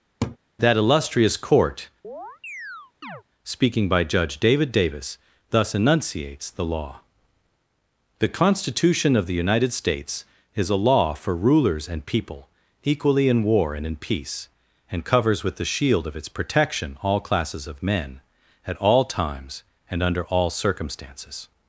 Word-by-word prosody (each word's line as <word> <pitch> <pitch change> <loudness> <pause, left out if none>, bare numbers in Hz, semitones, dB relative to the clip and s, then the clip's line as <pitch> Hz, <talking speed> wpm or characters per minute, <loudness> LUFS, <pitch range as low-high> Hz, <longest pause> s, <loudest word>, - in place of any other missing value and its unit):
That 120 0 +5
illustrious 135 +9 +3
Court, - - +2 1.6
speaking 115 -7 0
by 90 -2 +3
Judge 80 -3 -1
David 135 - +3
Davis, 75 -8 -1 0.3
thus 110 -1 +2
enunciates 100 - 0
the 90 - -6
law: 80 -4 -6 1.2
"The - - +2
Constitution 175 -7 +2
of 105 -5 +1
the 90 - -5
United 110 +8 +1
States 70 - -3 0.3
is - - -2
a 100 - +3
law 100 - +3
for 90 +1 -4
rulers 110 - +3
and 80 -4 -8
people, 80 -11 -5 0.4
equally 140 -2 +2
in 120 -3 +3
war 105 -8 +2
and 75 +1 -7
in 80 - -6
peace, - - -6 0.4
and 85 -3 -5
covers 110 -3 +2
with - - -4
the - - -5
shield - - +1
of - - -8
its - - -8
protection 70 - -1
all 100 +1 +1
classes - - -3
of 70 - -13
men, 80 -10 -3 0.5
at - - -5
all 130 +1 +5
times, 70 - -6 0.3
and 90 -1 -2
under 90 -1 -1
all 90 -2 0
circumstances. - - -5
95 Hz, 140 wpm, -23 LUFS, 80-120 Hz, 1.6 s, That